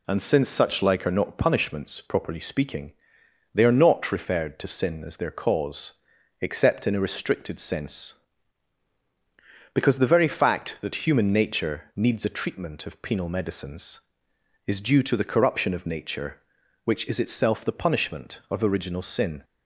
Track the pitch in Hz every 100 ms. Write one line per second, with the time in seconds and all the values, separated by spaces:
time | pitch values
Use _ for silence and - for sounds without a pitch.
0 | - 98 - 143 131 - 123 - 95 95
1 | 92 92 95 - 165 143 - 76 - -
2 | - 98 - 82 - - 139 73 71 _
3 | _ _ _ _ _ 98 117 123 165 -
4 | - 95 - 90 78 - 80 - 90 80
5 | 78 - 85 - - 90 73 73 - _
6 | _ _ _ _ 90 - 131 - 113 101
7 | 95 - - - - 80 - 82 73 -
8 | - - _ _ _ _ _ _ _ _
9 | _ _ _ _ _ - - - - 131
10 | 127 170 160 - 127 101 - - 101 -
11 | - 139 101 104 107 - 80 73 - -
12 | 117 113 101 - - 95 85 76 - -
13 | - 101 87 92 80 - 71 78 - -
14 | _ _ _ _ _ _ - 98 104 139
15 | 131 107 - 117 123 - 101 87 85 80
16 | - - 71 - _ _ _ _ - 110
17 | - 117 113 - 117 110 - - 170 135
18 | - 76 - - _ 95 107 98 90 90
19 | - - 98 73 _ _